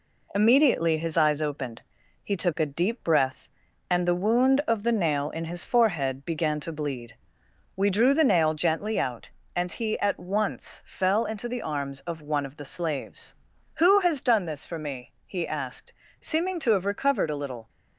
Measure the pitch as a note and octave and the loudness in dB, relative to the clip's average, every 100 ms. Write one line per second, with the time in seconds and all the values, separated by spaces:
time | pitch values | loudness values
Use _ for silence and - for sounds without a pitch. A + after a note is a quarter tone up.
0 | _ _ _ G3+ G#3+ C4+ D4 - E3 D#3 | _ _ _ 2 4 6 4 4 0 0
1 | E3 D#3 D3+ D3 D3+ C#3+ B2+ A2+ _ _ | 0 2 2 2 -2 -4 -8 -10 _ _
2 | _ _ - G3 F#3 D3+ D3+ C#3 F#3 A#3 | _ _ -6 0 0 0 -4 0 -2 0
3 | - D#3 C3 - - _ _ _ _ F3+ | 0 2 2 -2 -20 _ _ _ _ 0
4 | F3 F3+ G3+ A#3+ C4 C4 - A3 A3 A3+ | 2 2 2 4 4 2 2 0 0 2
5 | E3 C#3+ C#3+ E3 E3 F3 - A#3+ A3+ D#3+ | 2 0 -2 -4 -4 -4 0 2 2 2
6 | C3+ C3 - D#3+ D#3 D3+ E3+ D#3 C#3+ B2+ | -2 -2 -6 -2 0 0 -4 -4 -4 -4
7 | A#2 - _ _ _ _ _ - G3+ F#3+ | -10 -18 _ _ _ _ _ 0 0 4
8 | B3+ C#4+ C#4+ F3 D#3 D#3 E3+ D#3+ G#3 G#3+ | 4 4 4 6 4 2 0 0 -2 -2
9 | C3 A#2+ - - _ F3+ F3 - A3 G#3+ | -2 -4 -14 -20 _ -4 -4 -4 -4 0
10 | G3+ F#3+ F3 G3+ G3+ B2 - - - - | -2 -2 -2 0 0 -4 -8 -8 -12 -2
11 | F#3+ G#3 A3+ A3 A#3 B3 - D3 C#3 C3+ | 0 2 0 -4 -4 -4 -2 -4 -4 -6
12 | - D#3+ D3 D3 C#3 D3 C#3+ - E3+ C#3+ | -6 -8 -2 -2 -2 -6 -6 -2 -2 -2
13 | G#2+ - - - _ _ _ - F4 G4+ | -6 -8 -8 -10 _ _ _ 0 4 4
14 | F4+ C#4+ - A3 E3+ D3 - D#3+ D3+ B2+ | 4 0 2 0 0 -6 -6 -6 -6 -8
15 | B2 _ _ F3+ E3+ D3+ C3 - - _ | -12 _ _ -6 -4 -4 -4 -6 -10 _
16 | - _ - D#4+ F4+ F#4 - G3+ F#3 - | -20 _ -4 -2 -2 -2 0 0 0 -2
17 | C#4 B3 D#3+ D3 C#3 B2 A2+ _ _ | 0 0 -2 -2 -4 -8 -12 _ _